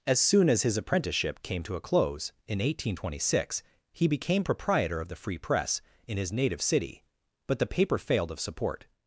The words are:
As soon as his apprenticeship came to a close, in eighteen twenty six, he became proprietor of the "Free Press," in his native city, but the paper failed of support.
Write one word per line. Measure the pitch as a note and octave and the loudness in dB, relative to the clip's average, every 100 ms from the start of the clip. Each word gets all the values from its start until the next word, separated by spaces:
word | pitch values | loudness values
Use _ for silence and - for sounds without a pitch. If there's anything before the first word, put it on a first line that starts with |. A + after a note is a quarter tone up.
| - | 2
As | C3 | 2
soon | - G3+ F3 | 6 6 6
as | A2+ | 4
his | B2 G#2 | 2 0
apprenticeship | - F3+ A#2 D2+ D#2 - | 0 0 0 -2 -2 -6
came | - F2+ | -6 -6
to | D#2+ | -4
a | F2+ | -6
close, | - F3 D#2+ D2 - _ - | 2 2 2 -2 -10 _ -6
in | G2+ | -2
eighteen | B2 D#3+ A#2 | -2 -2 -4
twenty | F2+ - C#2+ - | -4 -6 -4 0
six, | - - - _ _ _ | 0 -2 -8 _ _ _
he | - E3+ | 0 0
became | D3 - G3 | 0 0 0
proprietor | F#3 C3 - F3+ E2+ E2 | 0 -2 2 2 2 -2
of | E2+ | -6
the | E2+ | -8
"Free | - E2+ | -6 -6
Press," | - A#2+ - - _ _ - | 0 0 0 -6 _ _ -6
in | G2 | -4
his | F#2 | -2
native | G#2+ C3+ E2 | 0 0 0
city, | - D3+ D2 - _ _ _ _ - | 0 0 -2 -10 _ _ _ _ -4
but | C3+ | -2
the | A2+ | 0
paper | - F#3+ G#2+ | 0 0 0
failed | - A#2+ E2 | 0 0 0
of | D#2+ | -4
support. | - E2 G#2 - - _ | -8 -4 -4 -4 -14 _